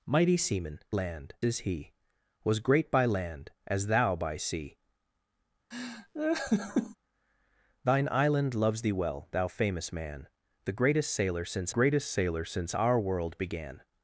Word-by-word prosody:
Mighty 175 +6 +5
Seaman, 90 - -1
land 85 -8 -5
is 120 0 +1
he 85 -7 -5 0.5
Was 110 0 +2
great 135 +7 +3
by 130 -3 +5
land 85 - -3 0.2
as 100 0 0
thou 105 -4 +4
by 80 -2 -4
sea. 75 -3 -4 3.1
Thine 135 +2 +4
island 140 -1 +3
loves 110 0 +1
thee 110 -3 +1
well, 85 -7 -3
thou 90 0 0
famous 90 -3 -2
man, 75 -5 -8 0.4
The - - -1
greatest 145 +8 +3
sailor 90 -4 0
since 90 0 -4
greatest 140 +5 +3
sailor 85 -4 0
since 90 0 -4
our 120 +1 +4
world 90 -5 -2
began. 85 -7 -7
95 Hz, 135 wpm, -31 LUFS, 85-125 Hz, 3.1 s, Mighty